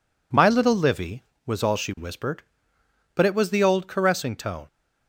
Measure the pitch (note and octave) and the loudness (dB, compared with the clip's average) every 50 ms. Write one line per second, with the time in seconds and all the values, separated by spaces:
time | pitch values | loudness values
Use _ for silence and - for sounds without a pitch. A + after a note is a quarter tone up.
0 | _ _ _ _ _ _ B2 C3+ D#3+ G3+ A#3 B3 A#3 B3 A#3 G3 D#3 C#3 A2+ - | _ _ _ _ _ _ 2 4 4 4 4 4 2 2 2 2 2 0 0 0
1 | F2+ E2+ G#2 C3 _ _ _ _ _ - A2 G2+ - G#2+ G#2+ G#2 - - G2 - | -6 -8 -8 -12 _ _ _ _ _ -6 -4 -2 0 -2 0 -2 -4 -8 -8 -8
2 | E2+ F2 - _ - B2+ D#3+ - _ _ _ _ _ _ _ _ _ _ _ _ | -10 -12 -12 _ -8 -8 -8 -8 _ _ _ _ _ _ _ _ _ _ _ _
3 | _ _ _ - F3+ G3+ F#3+ G#3+ G#3+ F3 G3+ G3+ G3+ F#3+ F#3+ F#3+ F#3 - - G3 | _ _ _ 2 2 2 2 0 -2 0 0 2 4 4 2 2 -2 -6 -4 0
4 | F#3+ F#3+ F3+ - - B2 G#2+ - - G#2 F2 D#2 D2+ - _ _ _ _ _ _ | 2 2 2 0 -4 -6 -6 -6 -6 -8 -8 -8 -14 -16 _ _ _ _ _ _
5 | _ | _